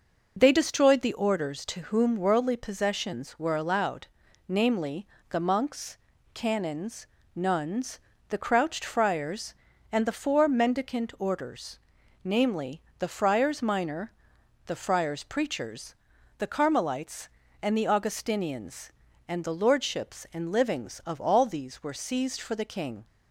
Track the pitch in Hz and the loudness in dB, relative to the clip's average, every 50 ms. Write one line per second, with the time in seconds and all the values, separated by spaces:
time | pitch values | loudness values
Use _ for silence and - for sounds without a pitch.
0 | _ _ _ _ _ _ _ 190 254 269 285 320 - - - - 285 269 277 254 | _ _ _ _ _ _ _ 6 8 8 8 6 2 0 2 6 8 8 8 6
1 | - 233 - - 202 202 196 175 151 139 143 - - - - 180 160 - 208 220 | 4 -4 -2 0 0 0 2 0 -2 -4 -6 -8 -10 -10 -10 -10 -8 -2 2 2
2 | 240 240 233 208 175 196 214 233 247 254 240 233 - - 196 - 202 202 202 - | 4 2 2 2 4 4 4 4 4 0 -2 -2 -6 -10 -4 -2 0 0 0 -2
3 | - 208 170 117 139 - - - 156 165 160 151 156 165 185 202 190 143 123 - | -6 -6 -6 -8 -10 -12 -10 -4 -2 -2 0 0 0 0 0 0 0 -2 -4 -6
4 | - _ _ _ _ _ _ _ _ - 185 196 226 247 240 196 156 143 139 175 | -16 _ _ _ _ _ _ _ _ -4 0 2 2 2 2 0 -2 -4 -6 -8
5 | - _ - _ _ _ - 165 170 175 190 208 262 294 - - - - - _ | -10 _ -20 _ _ _ -4 -2 2 2 2 2 0 -2 -6 -10 -14 -14 -16 _
6 | _ _ _ _ _ _ _ - - 220 220 214 185 160 147 151 180 226 - - | _ _ _ _ _ _ _ -4 -2 -2 -2 -2 -2 -4 -4 -6 -8 -8 -10 -14
7 | - _ _ _ _ _ _ 170 180 190 185 160 147 156 190 240 262 - - - | -20 _ _ _ _ _ _ -2 0 0 0 0 -2 -2 -4 -4 -4 -6 -12 -16
8 | _ _ _ _ _ _ 208 202 - - 240 233 277 330 - - - - - 240 | _ _ _ _ _ _ -6 -6 0 4 4 4 4 2 -2 -8 -10 -4 0 2
9 | 220 202 175 156 143 151 185 226 - - - _ _ _ _ _ _ _ - 220 | 2 4 2 0 -2 -4 -6 -8 -10 -14 -16 _ _ _ _ _ _ _ 0 0
10 | 220 226 - - - 277 277 294 302 311 269 233 233 247 247 269 262 - - 240 | 0 0 -2 -2 -2 2 4 4 4 4 4 4 4 4 2 0 -4 -4 -4 -4
11 | 226 220 - _ 190 190 185 - 127 123 - - - - - _ _ _ _ _ | -4 -4 -6 _ -2 -2 -2 -2 -6 -12 -12 -14 -16 -16 -18 _ _ _ _ _
12 | _ _ _ _ _ 185 196 233 262 254 202 160 139 127 143 165 _ _ _ _ | _ _ _ _ _ 0 2 4 4 2 2 -2 -4 -6 -8 -12 _ _ _ _
13 | 180 175 - - 208 190 202 226 262 302 294 - 247 220 202 190 180 156 147 160 | -6 -6 -2 2 2 4 4 4 4 2 0 0 0 0 0 0 0 -2 -4 -6
14 | 208 226 _ _ _ _ _ _ _ _ _ _ _ - 170 - - - 185 180 | -8 -10 _ _ _ _ _ _ _ _ _ _ _ -8 -8 -6 0 2 2 2
15 | 170 147 147 143 - _ - 285 311 294 - - 127 113 107 - - - _ _ | 2 0 -4 -6 -10 _ -4 -4 -2 -2 -4 -6 -6 -8 -10 -14 -16 -18 _ _
16 | _ _ _ _ - _ _ _ 208 - - - 294 311 311 247 180 151 127 135 | _ _ _ _ -20 _ _ _ -6 -6 0 2 4 4 4 4 2 0 -4 -4
17 | 160 - - - - - _ _ _ _ _ _ - 208 214 220 220 180 208 208 | -8 -10 -14 -16 -16 -18 _ _ _ _ _ _ -2 0 2 2 4 4 2 2
18 | 202 214 - - - - 214 208 185 156 135 120 101 85 - - - - _ _ | 2 -2 -6 -4 -4 -2 -2 0 -2 -2 -4 -6 -8 -12 -14 -16 -18 -20 _ _
19 | _ _ _ _ _ - 180 175 165 170 165 170 208 240 277 277 - - - - | _ _ _ _ _ -6 -6 -4 -4 -4 -2 2 4 4 4 4 2 -4 -4 -6
20 | - _ - - - - - 165 165 165 190 226 262 226 175 131 113 92 - - | -6 _ -12 -18 -18 -10 -8 -6 -6 0 2 2 2 2 0 -4 -4 -10 -14 -12
21 | - 165 165 135 - 147 185 233 269 233 175 147 131 127 - - - 151 135 - | -10 -10 -8 -4 0 4 4 4 4 2 -2 -8 -8 -10 -14 -12 -10 -10 -10 -8
22 | - - 254 254 262 262 - - - - 226 208 214 - - 196 156 131 113 101 | -6 -4 -2 -2 -2 -2 -4 -8 -8 -6 -4 -6 -6 -6 -6 -6 -6 -6 -6 -10
23 | 110 _ _ _ _ _ | -14 _ _ _ _ _